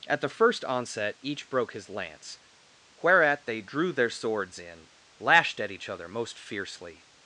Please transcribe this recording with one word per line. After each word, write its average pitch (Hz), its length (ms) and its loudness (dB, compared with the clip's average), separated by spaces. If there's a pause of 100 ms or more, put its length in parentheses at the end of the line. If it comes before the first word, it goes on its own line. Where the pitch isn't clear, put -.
At 151 140 0
the 143 80 -2
first - 360 2
onset 113 560 -2
each 143 280 -6
broke 123 240 0
his 101 160 -10
lance; 92 500 -10 (600)
whereat 160 440 6
they 113 160 -4
drew 151 300 -2
their 127 180 2
swords 104 480 -4
in 85 320 -14 (300)
lashed 147 400 4
at 104 120 -4
each 95 180 -12
other 87 180 -8
most 110 320 -6
fiercely. 92 680 -10 (200)